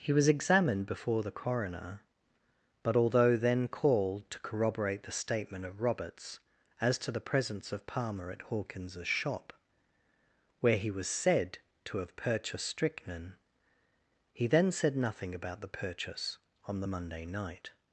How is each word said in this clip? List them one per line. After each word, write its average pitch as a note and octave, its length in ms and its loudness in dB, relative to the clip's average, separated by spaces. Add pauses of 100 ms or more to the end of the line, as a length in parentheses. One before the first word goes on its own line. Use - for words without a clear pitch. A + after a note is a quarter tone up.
He D3 100 0
was C#3+ 140 8
examined D3 600 4
before A2+ 340 0
the G#2 160 -6
coroner, G2 640 -4 (800)
but A#2 160 2
although A#2+ 400 6
then B2 300 2
called G#2 640 2
to - 80 -10
corroborate G#2+ 640 -2
the - 80 -12
statement G#2 520 -4
of F#2 160 -10
Roberts G#2+ 600 -4 (420)
as A#2+ 160 4
to - 140 -6
the A#2 100 -4
presence A2+ 500 -2
of G2+ 140 -6
Palmer G#2 460 -4
at G2+ 100 -10
Hawkins's F2+ 680 -6
shop, - 460 -4 (1040)
where A#2 180 4
he G#2 120 -2
was F#2+ 180 -4
said A#2+ 520 0 (260)
to - 140 -4
have F2+ 160 -8
purchased - 500 -4
strychnine, F2+ 680 -6 (1000)
he A#2+ 140 0
then E3+ 240 6
said C#3+ 260 2
nothing G#2+ 380 -2
about F2+ 260 -6
the F#2 60 -8
purchase - 720 -8 (260)
on G2+ 140 -4
the G2 80 -2
Monday F2 400 -4
night. F#2 460 -6 (220)